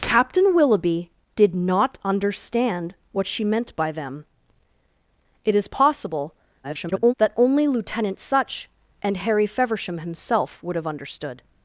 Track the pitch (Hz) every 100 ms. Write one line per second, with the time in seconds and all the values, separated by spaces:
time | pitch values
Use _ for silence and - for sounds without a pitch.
0 | - 233 254 370 381 349 285 202 170 170
1 | 175 _ _ - 202 180 180 185 247 -
2 | 196 196 202 202 - 233 247 175 170 -
3 | _ 196 190 - 208 220 240 - 156 156
4 | 139 143 147 _ _ _ _ _ _ _
5 | _ _ _ _ - 208 - - 277 294
6 | 185 156 147 _ _ _ 143 151 165 226
7 | 240 254 214 - 247 277 294 247 - 226
8 | 208 - - 269 247 - - _ _ _
9 | 208 185 190 208 208 - 247 220 - 170
10 | 165 165 - 220 139 - 170 170 156 151
11 | 139 - 147 127 _ _